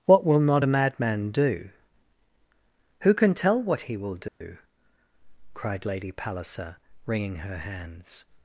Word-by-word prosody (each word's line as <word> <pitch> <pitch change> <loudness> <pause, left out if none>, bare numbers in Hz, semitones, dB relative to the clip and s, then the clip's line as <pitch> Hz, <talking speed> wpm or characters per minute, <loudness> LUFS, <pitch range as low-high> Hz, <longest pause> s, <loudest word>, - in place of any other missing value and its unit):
'What 190 0 +8
will 150 -2 +6
not 145 -1 +4
a - - +4
madman 125 -6 +1
do? 105 -8 0 1.3
Who 200 - +7
can 210 -3 +4
tell 205 +8 +2
what 205 -8 -1
he 115 -5 -7
will 100 -1 -7
do?' 90 - -14 1.0
cried 100 -3 -7
Lady 95 -2 -6
Palliser, 90 -2 -7 0.3
wringing 105 -5 -4
her 95 +2 -9
hands. 90 -1 -12
105 Hz, 135 wpm, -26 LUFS, 95-145 Hz, 1.3 s, What